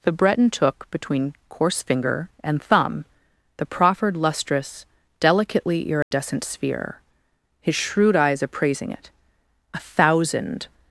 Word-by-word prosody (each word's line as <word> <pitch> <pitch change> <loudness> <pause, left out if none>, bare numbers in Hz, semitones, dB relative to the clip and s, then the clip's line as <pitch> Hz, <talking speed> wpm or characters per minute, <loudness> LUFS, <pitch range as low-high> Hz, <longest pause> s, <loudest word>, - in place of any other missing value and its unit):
The 175 - +2
Breton 195 +8 +4
took 135 -11 -1
between 145 -3 -4
coarse 165 +4 -1
finger 130 +6 -2
and 150 -1 -2
thumb - - +2 0.5
the - - -4
proffered 190 +1 +2
lustrous, 150 -3 -2 0.3
delicately 180 0 +2
iridescent 145 -3 -2
sphere, - - -5 0.6
his 165 - -1
shrewd 205 +5 +3
eyes 145 -3 +3
appraising 140 0 -2
it. - - -15 0.6
"A - - -5
thousand 160 +1 +1
160 Hz, 115 wpm, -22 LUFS, 145-180 Hz, 0.6 s, Breton